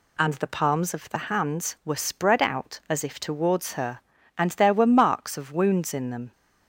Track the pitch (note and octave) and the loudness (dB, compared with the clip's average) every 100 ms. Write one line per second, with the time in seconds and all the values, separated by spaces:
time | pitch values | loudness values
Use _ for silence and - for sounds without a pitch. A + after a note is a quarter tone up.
0 | _ - D#3 C#3+ - - D3+ D3+ F3 D#3 | _ -2 -2 0 -6 0 0 2 -2 -6
1 | - E3+ - G#3 D3+ D#3 - - D#3 C#3+ | -8 -8 -4 -4 -2 -4 -8 -10 -8 -6
2 | - - F#3+ B3 - C3 - - _ D#3 | -6 0 2 4 2 -2 -10 -18 _ -4
3 | C#3+ - - D3+ E3+ F3+ - - B2 B2 | -4 -8 -8 -2 0 0 -2 -6 -6 -6
4 | _ _ _ - F3 - G3+ G3+ A#3 B3 | _ _ _ -2 -2 4 4 6 6 6
5 | G3+ - - - C3+ D3+ G3 F#3+ D#3+ C#3 | 6 2 -6 -12 -6 0 2 2 -2 -6
6 | B2+ A#2+ A#2+ _ _ _ | -6 -6 -10 _ _ _